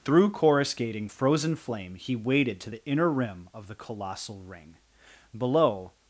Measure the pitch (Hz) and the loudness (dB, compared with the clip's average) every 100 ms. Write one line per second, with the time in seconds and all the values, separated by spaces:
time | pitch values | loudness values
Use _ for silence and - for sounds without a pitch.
0 | - 160 202 202 156 143 139 - 117 107 | 6 6 6 4 4 4 2 -2 -4 -4
1 | 104 - 135 156 156 160 - 110 90 92 | -8 0 2 2 0 -4 -6 -8 -8 -12
2 | - 123 113 139 123 92 - 113 - 139 | -6 -4 2 2 2 -4 -12 -12 -4 0
3 | 170 139 117 92 87 110 101 107 - 107 | 2 0 -2 -6 -16 -16 -16 -14 -12 -10
4 | 95 95 - 101 92 90 78 82 _ _ | -8 -10 -12 -14 -16 -18 -20 -20 _ _
5 | - - _ 110 123 151 147 101 92 _ | -20 -20 _ -4 0 4 4 2 -12 _